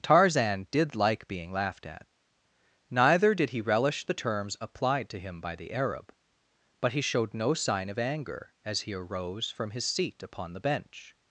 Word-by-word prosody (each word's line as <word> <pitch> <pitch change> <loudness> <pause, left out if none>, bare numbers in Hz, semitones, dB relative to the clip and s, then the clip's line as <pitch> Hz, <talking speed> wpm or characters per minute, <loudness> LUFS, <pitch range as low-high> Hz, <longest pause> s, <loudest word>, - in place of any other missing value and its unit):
Tarzan 130 - +6
did 150 -2 +2
like 110 +1 +2
being 90 -3 -8
laughed 95 -1 -3
at, - - -14 0.8
neither 170 +13 +7
did 155 -5 +1
he 120 -3 -3
relish 115 +7 +2
the 180 - 0
terms 105 - -3
applied 130 +3 -1
to 105 - -9
him 90 -2 -11
by 85 0 -7
the - - -13
Arab, - - -3 0.7
but 125 -1 +1
he 145 - 0
showed 120 -5 0
no 115 +7 +1
sign 100 - -1
of 100 - -6
anger 135 +3 -4
as 105 -1 -1
he 105 - -8
arose 90 +3 -5
from 115 -3 -6
his 120 +1 -4
seat 180 +3 -1
upon 90 -3 -10
the 95 - -10
bench. - - -4
110 Hz, 180 wpm, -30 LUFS, 100-140 Hz, 0.8 s, neither